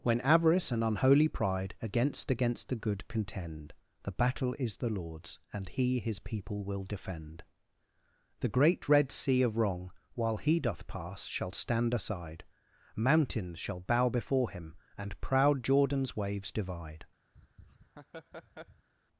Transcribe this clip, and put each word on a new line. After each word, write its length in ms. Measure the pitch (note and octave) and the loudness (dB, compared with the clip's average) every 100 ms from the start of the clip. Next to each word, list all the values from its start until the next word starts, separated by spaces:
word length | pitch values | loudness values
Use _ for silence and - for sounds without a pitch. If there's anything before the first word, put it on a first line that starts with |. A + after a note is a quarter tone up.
When 160 | B2+ A#2+ | 2 2
Avarice 500 | C3 E3 E3 F3+ - | 4 6 6 4 2
and 120 | A2+ | 2
unholy 440 | A2+ G#2 C3 C#3+ D#3 | 0 2 6 6 6
Pride 480 | - G2+ F#2+ F#2+ - | 2 0 0 -4 -6
against 520 | A2 A#2 C3+ - - | -2 0 2 0 -2
against 380 | B2 A#2+ A#2+ - | 0 0 0 -4
the 60 | |
good 320 | A#2 G#2+ G2+ - | -2 -2 -4 -4
contend, 680 | A2+ G2+ G2+ E2+ D#2 D2 - _ _ | -4 -2 -4 -6 -8 -12 -16 _ _
The 100 | - | -8
battle 440 | - B2 - B2+ - | 0 0 2 -2 0
is 200 | A#2 - | -4 -2
the 120 | A#2+ | -2
Lord's 480 | G#2 E2 D#2+ - - _ | -2 -4 -8 -10 -10 _
and 160 | G2+ G2 | -8 -4
He 300 | - B2 B2+ | 0 0 0
His 200 | G#2+ G#2 | -2 -4
people 440 | - G#2+ - G#2 | -4 -4 -4 -6
will 200 | G2 G2 | -4 -4
defend. 600 | F#2+ G#2 - E2 D#2 D#2+ - _ _ _ _ _ _ _ _ _ | -4 -6 -6 -8 -8 -12 -18 _ _ _ _ _ _ _ _ _
The 100 | A#2+ | 0
great 400 | B2 D3+ F3+ - | 4 4 4 4
Red 240 | D3 C#3 | 4 4
Sea 300 | - - B2+ | 0 2 4
of 160 | B2 A2 | 4 2
wrong, 340 | G#2+ F2+ F#2 - _ | 0 0 -6 -14 _
while 220 | - A2+ G#2+ | -2 0 0
He 240 | C#3+ E3 | 2 2
doth 260 | C3+ F#2 - | 0 -4 -6
pass, 380 | F#2+ E2+ G2 | -6 -6 -8
shall 260 | - - F#2+ | -6 -4 -2
stand 420 | - - A#2 A#2+ | -4 -2 0 2
aside; 520 | A#2 - F#2 E2 D#2 - _ _ _ _ | 0 -2 -4 -6 -10 -16 _ _ _ _
Mountains 640 | - A#2+ D#3+ D3 A2+ F2+ E2+ | -2 2 2 2 -2 -4 -6
shall 220 | - F#2 | -6 -6
bow 260 | - A#2+ B2 | 0 2 2
before 440 | A#2 - C3+ B2 | 0 0 0 0
Him, 260 | F#2 D#2+ D2 _ - | -4 -10 -14 _ -10
and 220 | G2+ - | -8 -4
proud 460 | - C3+ C#3+ C#3+ | 0 4 4 2
Jordan's 500 | A#2+ C#3 C#3 C#3 C3+ | 2 4 4 2 -2
waves 340 | - G2+ G2+ - | -2 -2 -2 -2
divide. 560 | - F#2 F2 D#2+ D#2 - _ _ - - - - _ - D3 C#3 E3 _ - _ - D3 - _ _ _ | -4 -4 -6 -8 -12 -18 _ _ -20 -20 -20 -20 _ -20 -20 -16 -16 _ -18 _ -18 -16 -20 _ _ _